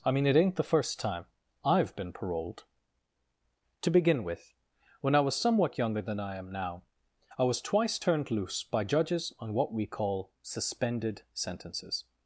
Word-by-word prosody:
I - - +3
mean 135 +1 +2
it 140 0 +5
ain't 180 +4 +6
the - - +1
first 155 -6 +1
time 85 -6 -3 0.4
I've - - +3
been 95 -3 -6
paroled. 85 -2 -5 1.2
To 175 - +2
begin 165 -7 +5
with, 85 -2 -8 0.5
when 135 +1 +3
I - - +9
was 140 -2 +2
somewhat 215 -5 +3
younger 110 -4 0
than 105 -1 -4
I 100 -1 -5
am 95 0 -10
now, 90 -2 -5 0.5
I 130 - +2
was 125 -1 +2
twice 220 +2 +2
turned 160 -9 +1
loose 100 -5 -2
by 110 -3 -1
judges 165 - +1
on 110 -2 -7
what 115 - +1
we 110 -2 -2
call 100 -3 -3
'suspended 110 - -3
sentences.' - - -5
115 Hz, 170 wpm, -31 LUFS, 100-155 Hz, 1.2 s, I